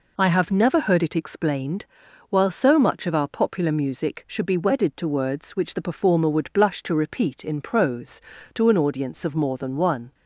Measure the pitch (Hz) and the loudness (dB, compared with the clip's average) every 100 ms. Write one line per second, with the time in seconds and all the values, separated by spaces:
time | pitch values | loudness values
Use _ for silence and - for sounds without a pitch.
0 | _ - 190 175 175 190 240 320 - 175 | _ 0 2 2 2 2 4 2 2 2
1 | - 170 - - 160 139 135 190 - _ | 2 -2 -4 -2 -2 -2 -4 -6 -8 _
2 | - - _ 190 196 - 262 311 208 - | -20 -20 _ 0 2 2 4 6 4 2
3 | - 156 143 - 170 - 170 151 139 131 | -2 -2 -2 -2 -2 0 -2 0 -2 -2
4 | 156 - _ - 185 185 190 269 156 - | -6 -6 _ -6 -2 0 0 0 0 -2
5 | 165 143 131 143 - - 165 - 175 - | -4 -2 -2 -4 -6 -4 -4 -4 -8 0
6 | 190 170 160 151 - 196 202 - - 156 | 2 2 2 0 -2 0 0 0 -4 -2
7 | 151 - 180 - - 151 - 233 151 120 | -2 -2 -4 -4 -8 -8 -2 0 0 -2
8 | - - - - - - 226 202 147 131 | -8 -12 -12 -20 -12 0 4 4 2 -2
9 | 131 - 165 151 143 131 131 135 180 131 | -6 -4 -2 -2 -2 -2 -6 -2 0 -2
10 | 120 _ | -8 _